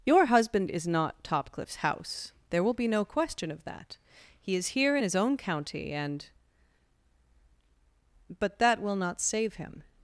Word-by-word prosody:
Your 355 +7 +8
husband 225 - +4
is 175 -1 -4
not 160 -2 -1
Topcliffe's - - -4
house. - - -3 0.2
There 170 +1 +2
will 235 +4 +3
be 240 -1 -1
no 210 -2 +2
question 310 +8 -3
of - - -13
that. - - -13 0.4
He 190 - -3
is 180 -1 -1
here 275 +2 +3
in 280 - +2
his 185 -4 0
own 245 +9 +3
county, 160 - -5
and"" 145 0 -5 2.1
But 200 0 -2
that 235 -2 +5
will 205 -1 -2
not 175 -2 -3
save 220 -2 +1
him - - -13
205 Hz, 160 wpm, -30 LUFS, 175-240 Hz, 2.1 s, Your